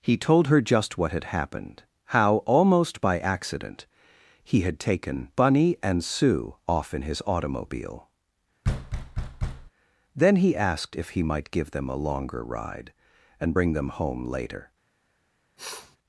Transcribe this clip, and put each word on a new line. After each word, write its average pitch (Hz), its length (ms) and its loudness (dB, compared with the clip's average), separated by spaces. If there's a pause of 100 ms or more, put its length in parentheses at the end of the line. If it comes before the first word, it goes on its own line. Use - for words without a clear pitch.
He 117 160 2
told 160 300 4
her 147 140 6
just 110 360 0
what 82 140 0
had 78 140 -4
happened; 55 580 -8 (220)
how, 107 320 4
almost 170 640 4
by 92 180 2
accident, 82 680 -6 (580)
he - 180 2
had 85 180 -4
taken 67 560 -4
Bunny 139 480 4
and 90 200 2
Sue 78 520 0 (120)
off 80 260 -2
in 67 100 -4
his 73 240 -6
automobile. 69 840 -6 (2000)
Then 190 200 6
he 180 200 4
asked 90 400 -2
if 82 140 -6
he 90 120 -2
might 76 280 -2
give 78 220 -2
them 67 160 -4
a 65 80 -6
longer 69 460 -4
ride, 57 500 -10 (460)
and 82 160 -2
bring 87 220 2
them 69 160 -2
home 62 380 -4
later. 62 420 -8 (1400)